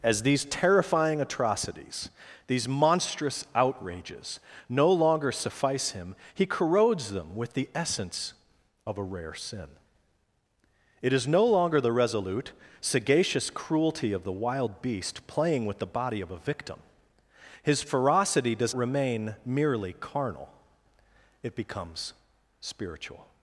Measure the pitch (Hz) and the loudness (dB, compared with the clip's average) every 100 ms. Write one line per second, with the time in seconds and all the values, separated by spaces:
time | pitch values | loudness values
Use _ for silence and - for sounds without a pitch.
0 | 117 107 123 143 - - 185 196 - 165 | 2 2 2 2 0 0 4 4 4 2
1 | 156 151 135 - 117 101 - - - - | 2 0 -2 0 0 0 -4 -8 -14 -12
2 | - - - - - 127 117 135 156 175 | -12 -16 -20 -20 -2 -2 0 4 4 4
3 | - - 147 - - 117 131 - 95 90 | 0 -4 -4 -4 -2 2 2 0 -8 -10
4 | - - - - - - - 123 160 180 | -12 -14 -14 -16 -16 -20 -4 4 6 6
5 | 160 156 143 - - - 135 135 - 101 | 4 4 0 -2 -6 -2 0 0 -4 -6
6 | 90 - - - 190 - 165 190 226 196 | -12 -14 -16 -2 0 2 2 4 4 2
7 | 110 98 78 101 120 - - 151 165 - | -4 -8 -8 -8 -4 -4 -4 -4 -4 -4
8 | 90 - - - _ _ _ _ - 101 | -6 -8 -10 -14 _ _ _ _ -10 -6
9 | 95 92 80 76 - 107 73 71 _ _ | -6 -8 -10 -12 -12 -12 -14 -20 _ _
10 | _ _ _ _ _ _ _ _ _ _ | _ _ _ _ _ _ _ _ _ _
11 | 123 131 123 170 233 196 175 151 120 117 | 0 2 4 4 4 4 4 4 4 4
12 | 120 107 95 101 - - - - - 131 | 2 2 -2 -4 -6 -18 -20 -10 -2 -2
13 | 107 151 202 135 - - - 156 160 156 | 4 4 4 0 -4 -10 -2 2 2 0
14 | 113 98 92 95 117 135 120 95 123 101 | -2 -2 -4 -4 -4 -2 -4 -4 -6 -4
15 | - - - - 165 143 107 98 95 117 | -6 -10 -6 -2 0 0 -2 -4 -4 -2
16 | 123 107 87 92 - 147 - 87 _ _ | -2 -4 -6 -6 -6 -6 -8 -14 _ _
17 | _ _ _ _ - - - 143 - 135 | _ _ _ _ -20 -4 0 0 0 4
18 | 135 175 196 151 123 110 117 123 123 139 | 6 4 4 2 2 0 0 0 -2 0
19 | 135 113 110 104 123 135 151 117 92 87 | 0 -2 -4 -8 -4 0 0 0 -4 -10
20 | - 143 131 71 - _ _ _ _ _ | -8 -4 -4 -6 -16 _ _ _ _ _
21 | _ _ _ _ 123 - 107 104 85 82 | _ _ _ _ -10 -8 -8 -8 -10 -10
22 | - - _ _ _ _ - - 95 78 | -12 -14 _ _ _ _ -16 -10 -10 -10
23 | - - - _ | -14 -16 -20 _